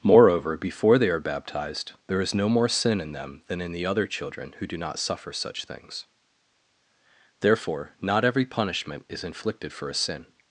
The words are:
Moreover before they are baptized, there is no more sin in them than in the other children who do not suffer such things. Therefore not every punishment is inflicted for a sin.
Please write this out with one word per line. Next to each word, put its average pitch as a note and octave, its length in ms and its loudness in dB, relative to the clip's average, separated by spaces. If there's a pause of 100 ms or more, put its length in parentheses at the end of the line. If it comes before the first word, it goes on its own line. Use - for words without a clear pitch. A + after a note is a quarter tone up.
Moreover F2+ 540 8
before G#2 400 4
they A#2+ 120 4
are E2+ 100 0
baptized, D2 720 -6 (160)
there F#2+ 140 0
is F#2 120 -4
no G2+ 160 0
more A#2 180 4
sin A2 320 0
in D#2 120 -8
them C#2 360 -12
than F2+ 140 -6
in F2 100 -6
the F2 140 -4
other G2 220 0
children - 500 -10
who - 80 -6
do E2+ 120 -10
not E2 200 -8
suffer - 340 -6
such - 340 -10
things. - 400 -16 (1400)
Therefore E2 600 0
not G#2 240 2
every B2+ 200 2
punishment F2 640 -4
is - 140 -10
inflicted E2 480 -8
for - 180 -10
a C#2+ 40 -10
sin. C#2 320 -6 (240)